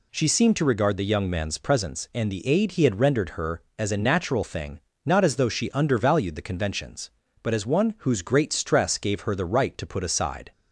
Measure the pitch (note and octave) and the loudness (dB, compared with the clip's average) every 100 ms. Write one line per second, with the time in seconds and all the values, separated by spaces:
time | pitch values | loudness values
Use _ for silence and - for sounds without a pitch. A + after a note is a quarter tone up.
0 | _ - D#3 - A#3 G#3 D3+ G#2 G#2 G2 | _ -2 0 4 4 4 2 4 2 2
1 | G2 G#2 F#2+ F2 D#2+ - - C3+ F2+ C2 | 0 0 2 -2 -4 -6 0 0 0 -10
2 | - A#2+ G#2+ F#2+ C3 E3 G#3+ - C#3 F#2+ | -10 -4 -4 -2 0 0 0 2 2 4
3 | C#3 B2+ F2 - E2 E2 _ - G#2+ G2+ | 2 2 -4 -4 -6 -6 _ -6 -2 0
4 | A2+ E3+ - A#2+ F2+ E2 D2 D2 _ _ | 2 0 0 -2 -2 -6 -8 -12 _ _
5 | - F#3 F3 A#2+ A#2+ - A2+ C3 D3+ A#2+ | 0 2 4 2 0 0 -4 0 2 2
6 | B2 E3 F#2 D#2+ - E2+ G2+ - B1+ - | 4 2 0 -6 -8 -4 -4 -4 -10 -14
7 | - _ _ _ A#2 A2 G2+ E3 A3 G#3 | -16 _ _ _ -2 -2 0 2 0 -2
8 | C3 A2 F2 C3 D#3 - - C#3+ F2+ - | -2 -2 2 2 2 -4 2 2 2 -2
9 | G#2 G2+ - F#2+ F2 A2+ A#2+ - F#2+ G2 | -2 -2 -2 -4 0 0 0 -4 -8 -6
10 | F2+ - D#2+ C2 A#1+ _ _ | -4 -2 -2 -6 -14 _ _